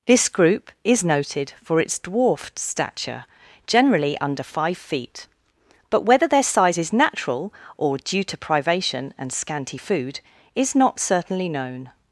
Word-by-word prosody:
This 245 -1 +7
group 185 +2 +2
is 235 -1 +4
noted 145 -3 -1
for 165 -1 +1
its 165 - 0
dwarfed 235 +7 -1
stature, - - -4 0.4
generally 200 - +4
under 140 -1 -3
five 160 +5 -3
feet; 135 -6 -8 0.6
but - - +1
whether 260 +7 +6
their 280 -4 +4
size 180 -7 +3
is 165 +4 -3
natural, 230 -6 +1 0.2
or 140 -3 -1
due 190 +8 -2
to 160 -4 -8
privation 155 -1 -1
and 130 -1 -9
scanty 140 -3 -5
food, 135 -2 -4 0.3
is 260 +4 0
not 260 -1 +4
certainly 185 0 -1
known. 130 -3 -7
170 Hz, 145 wpm, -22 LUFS, 145-215 Hz, 0.6 s, This